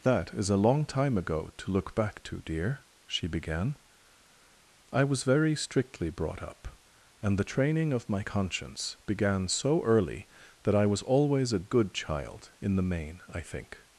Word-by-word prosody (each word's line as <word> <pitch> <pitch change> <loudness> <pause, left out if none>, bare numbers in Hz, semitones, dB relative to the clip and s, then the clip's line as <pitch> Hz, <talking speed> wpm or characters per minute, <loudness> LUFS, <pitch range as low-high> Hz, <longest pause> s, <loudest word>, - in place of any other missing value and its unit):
"That 125 -9 +2
is 105 -2 -1
a 100 - +4
long 125 +9 +5
time 135 -4 +1
ago 80 -3 -3
to - - -6
look 95 -1 -1
back 110 -4 -2
to, - - -9
dear," 85 - -4 0.2
she 90 - -2
began. 85 - -3 1.1
"I 135 - +4
was 140 -2 +1
very 155 +4 +4
strictly 130 - -2
brought - - -6
up, - - -13 0.5
and 100 -2 +1
the 100 - +2
training 150 +5 +1
of 120 -2 -3
my 100 -1 -1
conscience 100 -6 -3
began 100 -2 +1
so 140 - +2
early 115 -1 +3 0.4
that 105 - +2
I 105 0 +6
was 100 -1 +2
always 135 +1 +3
a 100 - +3
good 105 +2 +1
child - - -6
in 100 -1 +1
the 95 - +2
main, 85 -1 -4
I - - -8
think. - - -12
105 Hz, 170 wpm, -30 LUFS, 95-135 Hz, 1.1 s, I